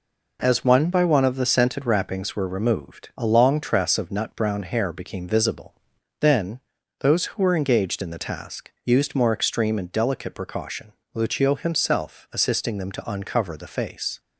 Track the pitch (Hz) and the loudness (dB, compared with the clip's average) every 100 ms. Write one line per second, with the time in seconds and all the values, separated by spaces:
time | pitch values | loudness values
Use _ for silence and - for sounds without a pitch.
0 | _ _ _ _ 127 123 127 127 165 180 | _ _ _ _ 2 2 6 6 6 2
1 | 175 147 131 131 127 - 123 - 131 104 | 4 4 4 0 0 2 2 0 0 0
2 | 92 95 92 - 92 92 113 92 71 - | 0 -6 -6 -4 -4 0 0 0 -4 -20
3 | - - 113 113 127 151 - 104 90 - | -20 -4 4 6 6 2 0 0 0 -2
4 | 87 101 110 - 107 101 98 120 95 87 | -2 -4 -4 -2 -2 -2 -2 -2 -2 -4
5 | 90 95 90 110 110 76 - _ _ _ | -8 -8 0 2 2 -4 -14 _ _ _
6 | _ _ 151 127 92 123 _ _ _ _ | _ _ 4 4 0 -8 _ _ _ _
7 | 139 170 - - 190 175 135 117 95 - | 2 2 -2 0 0 2 2 2 2 -4
8 | 87 85 - 85 - - - _ - 127 | -6 -6 -8 -8 -10 -16 -18 _ 2 2
9 | 143 139 120 110 - - 110 107 90 110 | 2 2 2 2 -2 0 0 -2 -2 -2
10 | 123 135 92 - 92 92 76 - 107 _ | 0 -2 -8 -8 -8 -8 -8 -12 -14 _
11 | _ 117 113 - 135 139 170 165 - 120 | _ -4 -2 0 0 2 -2 -2 0 0
12 | 76 - _ - - 120 - 104 95 - | -2 -12 _ -4 -2 -2 -2 -4 -6 -6
13 | - 101 101 123 95 78 87 - 113 98 | -6 -6 -2 -2 -2 -8 -8 -6 -6 -8
14 | - - _ | -10 -10 _